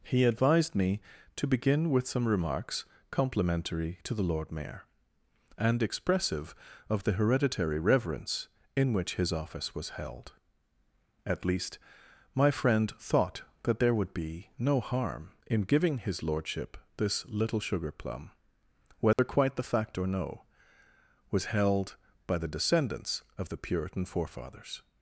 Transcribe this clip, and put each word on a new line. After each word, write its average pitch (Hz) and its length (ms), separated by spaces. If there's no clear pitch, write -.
He 127 220
advised 139 500
me 98 260
to - 120
begin 139 440
with 127 160
some 123 200
remarks 85 580
complimentary 87 920
to 113 100
the 107 80
Lord 80 280
Mayor, 78 340
and 117 260
expressive 101 720
of 104 140
the 104 100
hereditary 107 680
reverence 92 680
in 135 160
which 92 240
his 90 160
office 78 420
was - 160
held, 71 420
at 95 180
least, 92 340
my 139 160
friend 110 500
thought - 440
that 117 160
there 120 140
would 104 200
be 82 440
no 135 220
harm 90 520
in 110 140
giving 147 360
his 101 240
Lordship 78 560
this - 280
little 110 340
sugar 82 320
plum, 65 400
whether 110 240
quite 135 320
the 127 80
fact - 340
or 92 80
no, 92 400
was 95 140
held 98 520
by 90 100
the 82 100
descendants 92 760
of 92 120
the - 80
Puritan 87 480
forefathers. - 760